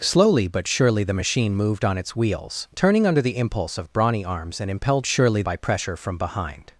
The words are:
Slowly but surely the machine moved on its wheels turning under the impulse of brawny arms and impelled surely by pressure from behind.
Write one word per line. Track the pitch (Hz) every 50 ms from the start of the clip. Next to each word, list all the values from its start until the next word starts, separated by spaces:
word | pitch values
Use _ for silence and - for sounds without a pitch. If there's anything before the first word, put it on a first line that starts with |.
| -
Slowly | - - 170 202 220 190 123 98
but | 90 - 95 87
surely | - - - 135 120 110 107 101
the | 92 98
machine | 95 90 - - 131 117 104 98
moved | 98 104 107 107 101 -
on | 101 95
its | 90 92 - -
wheels | 117 117 107 92 - - - - - - _ _
turning | - - 190 208 220 220
under | 196 165 147
the | 123 127 107
impulse | 123 120 110 - 110 85 82 -
of | - 87 - _
brawny | 110 110 117 120 104 95
arms | 90 92 85 80 85 - -
and | 107 98
impelled | 95 98 - 139 139 139 123
surely | - - - 131 120 107 104
by | 98 - 85
pressure | - - - 107 95 - - 87
from | - - 104 92
behind. | 85 90 87 - - 87 76 71 69 - - _